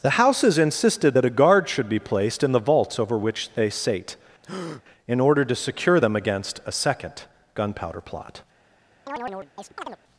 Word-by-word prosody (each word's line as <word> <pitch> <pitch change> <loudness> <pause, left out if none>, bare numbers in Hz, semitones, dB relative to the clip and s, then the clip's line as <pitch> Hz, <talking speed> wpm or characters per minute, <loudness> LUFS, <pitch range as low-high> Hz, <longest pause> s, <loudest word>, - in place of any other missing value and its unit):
The - - +1
Houses 245 - +4
insisted 155 - +2
that 130 -1 +3
a 125 - +1
guard 180 +10 +5
should 135 - -3
be 110 -1 -1
placed 105 +4 -3
in 145 - +2
the 125 - +3
vaults 145 +3 0
over 115 0 -2
which 110 +1 -4
they 110 -3 -1
sate, 105 +1 -5 0.9
in 120 +1 -1
order 140 +1 +4
to 125 -2 -3
secure 175 +9 +1
them 110 -9 +1
against 100 -2 -4
a - - -9
second - - -3 0.3
Gunpowder 105 -2 -7
Plot. - - -16
125 Hz, 155 wpm, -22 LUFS, 110-155 Hz, 0.9 s, guard